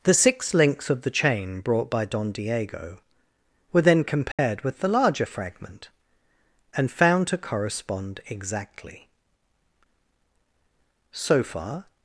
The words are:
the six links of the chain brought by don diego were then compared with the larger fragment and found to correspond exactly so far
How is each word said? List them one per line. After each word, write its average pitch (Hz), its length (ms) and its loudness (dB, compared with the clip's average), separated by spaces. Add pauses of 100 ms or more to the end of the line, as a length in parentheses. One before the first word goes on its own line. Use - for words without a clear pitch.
the 185 100 6
six - 400 2
links 147 360 4
of 131 120 0
the 135 80 -2
chain 95 500 -2
brought 120 300 0
by 113 160 0
don 107 260 -4
diego 104 680 -6 (720)
were 175 80 6
then 165 220 6
compared 135 580 -2
with 131 200 -6
the 190 60 -2
larger 208 380 2
fragment - 640 -12 (840)
and 135 160 0
found 175 380 4
to 180 80 -2
correspond 98 920 -6
exactly 101 800 -10 (2000)
so 139 320 0
far 107 420 -10 (180)